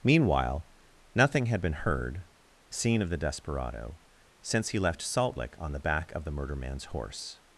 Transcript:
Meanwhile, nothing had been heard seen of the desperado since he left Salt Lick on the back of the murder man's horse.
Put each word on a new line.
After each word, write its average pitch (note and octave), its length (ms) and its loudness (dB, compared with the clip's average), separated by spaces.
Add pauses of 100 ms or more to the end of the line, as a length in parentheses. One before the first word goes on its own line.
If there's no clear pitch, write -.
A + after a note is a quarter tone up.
Meanwhile, D2+ 640 4 (460)
nothing C3 340 4
had A2+ 140 2
been E2+ 120 0
heard C#2+ 500 -2 (460)
seen A#2 320 0
of F#2 80 0
the F2 80 -2
desperado C2 800 -4 (440)
since - 280 0
he A2 100 -2
left F2+ 220 2
Salt - 360 -2
Lick A#1+ 240 -6
on D#2 140 -6
the C#2 80 -6
back D#2 320 -2
of D2+ 120 -6
the D#2 60 -6
murder C#2+ 240 -6
man's C2+ 300 -8
horse. - 560 -10 (180)